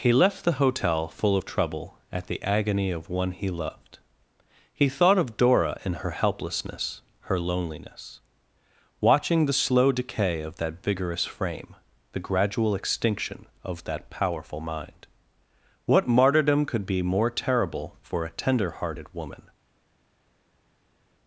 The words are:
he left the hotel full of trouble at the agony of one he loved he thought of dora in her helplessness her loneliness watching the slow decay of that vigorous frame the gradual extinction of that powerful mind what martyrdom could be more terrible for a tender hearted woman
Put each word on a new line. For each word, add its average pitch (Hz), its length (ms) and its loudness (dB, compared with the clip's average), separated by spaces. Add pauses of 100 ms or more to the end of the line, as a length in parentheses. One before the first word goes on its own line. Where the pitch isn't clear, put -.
he 120 120 4
left 170 320 2
the 170 80 2
hotel 90 540 0
full 101 300 0
of 95 80 0
trouble 78 540 -4 (120)
at - 180 -6
the - 140 -6
agony 101 480 0
of 85 200 -6
one 92 240 -2
he 95 160 -4
loved 82 500 -8 (760)
he 143 140 2
thought 175 300 4
of 131 180 0
dora 113 480 4
in 90 120 -2
her 85 160 -4
helplessness - 920 -4 (220)
her 95 140 -2
loneliness 87 840 -6 (800)
watching 147 440 4
the 139 60 0
slow 131 400 2
decay 104 480 -2
of 78 160 -6
that 82 260 -6
vigorous 87 440 -2
frame - 500 -6 (380)
the 90 120 -6
gradual 101 500 0
extinction - 720 -4 (140)
of 90 220 -8
that - 260 -6
powerful 82 520 -4
mind 80 460 -8 (760)
what 139 220 4
martyrdom 143 580 4
could 107 200 -4
be 92 160 0
more 92 280 2
terrible 92 680 -2
for 85 240 -4
a 82 80 -6
tender 113 400 0
hearted 80 420 -8
woman 80 380 -10 (1800)